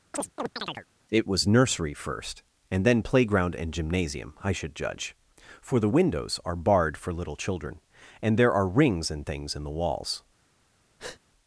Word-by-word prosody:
It 110 +1 +3
was 95 -1 +2
nursery 100 - +4
first - - -8 0.3
and 95 0 0
then 120 -3 +6
playground 105 - +3
and 80 0 -6
gymnasium, 85 -1 -3
I - - +1
should - - -7
judge; - - -6 0.5
for 125 -3 +1
the 105 - +3
windows 160 - +2
are 85 0 -4
barred 85 - +3
for 90 - -7
little 80 -4 -7
children, 90 -2 -6 0.4
and 110 0 +2
there 120 0 +6
are 100 -1 +3
rings 95 - +3
and 75 -2 -8
things 70 +1 -6
in 70 - -9
the 75 - -9
walls. 85 +3 -3
90 Hz, 150 wpm, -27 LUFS, 80-110 Hz, 0.5 s, then